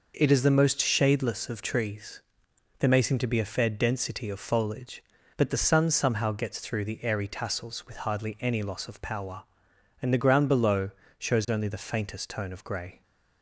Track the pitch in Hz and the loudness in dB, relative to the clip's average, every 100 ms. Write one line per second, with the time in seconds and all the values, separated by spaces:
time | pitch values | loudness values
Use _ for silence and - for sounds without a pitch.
0 | _ - 143 139 139 139 139 - - - | _ 0 4 6 6 6 4 2 0 4
1 | 139 139 127 104 - 117 - 127 107 104 | 4 4 2 -2 -8 -8 -2 -2 -2 -6
2 | - - _ _ _ _ _ _ 131 131 | -14 -18 _ _ _ _ _ _ 4 4
3 | 120 131 120 117 104 - 117 107 120 127 | 4 0 2 0 0 0 0 2 0 0
4 | - 110 107 98 - 117 107 107 120 - | -4 -6 -8 -8 0 0 0 -4 -12 -18
5 | _ _ _ - 139 120 - 160 165 - | _ _ _ -2 0 0 2 4 4 2
6 | 135 107 113 104 110 - - 107 101 110 | 0 0 -2 -2 -6 -6 -6 -4 -4 -4
7 | 120 107 101 - 117 - 117 - - 107 | -2 -2 -2 -6 -6 -6 -8 -14 -14 -8
8 | 113 104 110 110 123 113 101 92 - - | -4 -4 -6 -4 -2 -2 -4 -6 -10 -10
9 | - 107 95 92 - _ _ _ _ _ | -8 -6 -6 -12 -16 _ _ _ _ _
10 | 131 123 131 135 143 135 110 101 95 - | 0 2 4 4 4 4 4 2 -2 -10
11 | _ _ - 117 107 110 107 104 - 113 | _ _ -2 0 2 -2 -2 -6 -6 -4
12 | 101 - - - 95 92 - 95 90 - | -4 -8 -10 -8 -8 -10 -8 -8 -8 -16
13 | _ _ _ _ | _ _ _ _